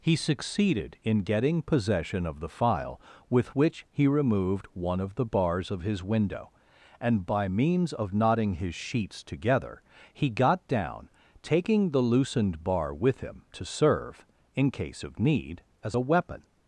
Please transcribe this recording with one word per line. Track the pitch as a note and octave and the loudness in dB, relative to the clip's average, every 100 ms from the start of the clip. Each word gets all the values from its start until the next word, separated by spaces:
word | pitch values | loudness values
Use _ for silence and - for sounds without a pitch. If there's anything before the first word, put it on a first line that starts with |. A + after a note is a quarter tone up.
He | D#3+ | 2
succeeded | E3 - D3 - - G3+ A#2 C2+ - | 0 0 -4 -4 0 2 0 -4 -6
in | A2+ A2 | 0 0
getting | F#2+ G#2+ C3 E3 | 2 0 2 0
possession | - D3 F#2+ F#2 D#2 G2 | 0 0 2 0 0 -4
of | E2+ D2+ | -4 -6
the | D#2 | -10
file | - A#2+ A2 B2+ - - - _ | -2 0 0 -4 -12 -20 -20 _
with | B2 - | 0 0
which | C3 D#3+ - - | 0 0 0 -10
he | - C#3 | 0 2
removed | C#3+ C3+ G#2 F#2 F#2+ - | 4 2 2 2 -2 -6
one | F#2+ F2 F2+ | -6 -4 -2
of | F#2+ | -4
the | G2 | -4
bars | A#2+ G#2 F2+ F2+ F2+ | -2 0 0 0 -4
of | F#2+ | -6
his | F#2 G2+ | -4 -4
window, | F#2 A2 G2+ - - _ _ _ - - | 0 2 2 -2 -12 _ _ _ -20 -6
and | A#2+ A2+ F2+ | 0 0 0
by | G#2 G2+ | -2 0
means | F#2+ D3 F3+ E3+ | 0 2 2 0
of | - G#2 | -2 -2
knotting | G2+ A2+ A2+ G#2+ E2+ | 2 2 4 0 -2
his | F#2 | -4
sheets | - - B2 F#2+ - | -6 -4 -4 -4 -10
together, | - D2 G#2+ B2+ - - _ - - | -12 -4 0 0 0 -16 _ -20 -20
he | - C#3+ | -4 -2
got | G#2+ B2+ F#3 - | 2 2 2 0
down, | A#2+ D2+ G#1+ B1 _ _ _ | -2 -2 -8 -18 _ _ _
taking | - D#3+ F3+ G#3+ F#3+ | 0 0 4 2 4
the | C3+ | 2
loosened | B2 A#2+ C#3 - G2+ D#2+ | 4 4 2 0 0 0
bar | E2+ F#2 D2 | -2 -2 -2
with | D2 A#2+ - | 0 0 0
him | G#2+ - _ | -8 -12 _
to | - | -14
serve, | G2 - D3+ E2 A#2+ - _ _ _ | -12 2 4 4 -2 -16 _ _ _
in | - C3+ | 0 0
case | - D#2 - | 0 -8 -8
of | D2+ - | -12 0
need, | A#2+ C#3 C2+ E2 _ _ | 2 2 -2 -14 _ _
as | A2 | -4
a | A#2+ | -4
weapon. | B2+ E3+ - A2 _ _ | 2 0 0 -16 _ _